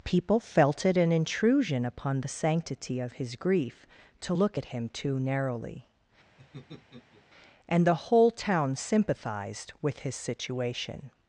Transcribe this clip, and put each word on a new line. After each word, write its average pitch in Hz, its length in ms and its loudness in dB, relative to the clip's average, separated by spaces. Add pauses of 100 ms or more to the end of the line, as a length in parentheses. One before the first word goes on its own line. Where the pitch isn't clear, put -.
People 196 360 2
felt - 460 2
it 185 120 4
an 170 140 4
intrusion 165 720 2
upon 135 360 -4
the 131 60 -6
sanctity 156 720 -4
of 123 140 -6
his 123 220 -8
grief 170 500 -2 (360)
to - 120 -4
look 185 280 0
at 135 100 -4
him 117 240 -6
too 135 300 -4
narrowly, 131 680 -4 (1800)
and 170 180 4
the 170 80 4
whole 233 360 4
town 151 460 -2
sympathized 107 1040 -2
with 143 200 -2
his 131 140 -6
situation. 123 960 -6 (180)